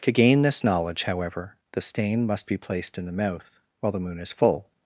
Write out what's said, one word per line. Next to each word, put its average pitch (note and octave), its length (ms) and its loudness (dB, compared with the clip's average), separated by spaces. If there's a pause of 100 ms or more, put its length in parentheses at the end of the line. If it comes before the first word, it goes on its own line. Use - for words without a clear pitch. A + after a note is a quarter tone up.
To C3+ 100 2
gain B2 300 6
this C#3+ 220 0
knowledge, F2 400 0
however, F2+ 540 -6 (160)
the - 80 -4
stain A2+ 440 -2
must G#2 220 -2
be G2 100 -2
placed - 400 -2
in F2+ 80 -8
the F2 60 -8
mouth F#2 480 -6 (220)
while G#2+ 100 0
the G2 80 -6
moon F2+ 200 -6
is F2 140 -6
full. F2 380 2 (140)